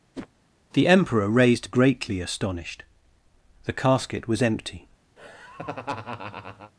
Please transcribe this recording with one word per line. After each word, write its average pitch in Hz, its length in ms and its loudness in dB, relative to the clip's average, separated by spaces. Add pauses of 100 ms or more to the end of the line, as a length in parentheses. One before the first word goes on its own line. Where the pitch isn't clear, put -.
(720)
The 170 140 4
Emperor 139 400 4
raised 120 420 4
greatly 123 520 2
astonished. 87 640 -8 (800)
The - 80 -6
casket - 520 0
was 113 160 0
empty. 110 460 -2 (1900)